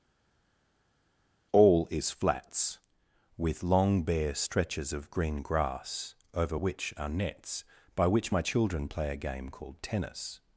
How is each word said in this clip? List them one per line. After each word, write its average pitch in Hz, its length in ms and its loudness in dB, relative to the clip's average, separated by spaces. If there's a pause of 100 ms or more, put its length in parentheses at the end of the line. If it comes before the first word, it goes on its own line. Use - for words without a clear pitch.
(1500)
All 98 380 8
is 78 220 -4
flats, - 640 -2 (580)
with 82 280 -2
long 95 400 4
bare 78 320 0
stretches 78 580 -2
of 73 160 -8
green 78 320 -2
grass - 720 -4 (180)
over 82 240 -2
which 87 440 -4
are 73 100 -6
nets, - 560 -6 (320)
by 90 100 4
which 107 280 2
my 90 100 2
children 87 460 0
play 73 240 -4
a 71 40 -4
game 65 360 -8
called 69 320 -14
tennis. - 560 -6 (180)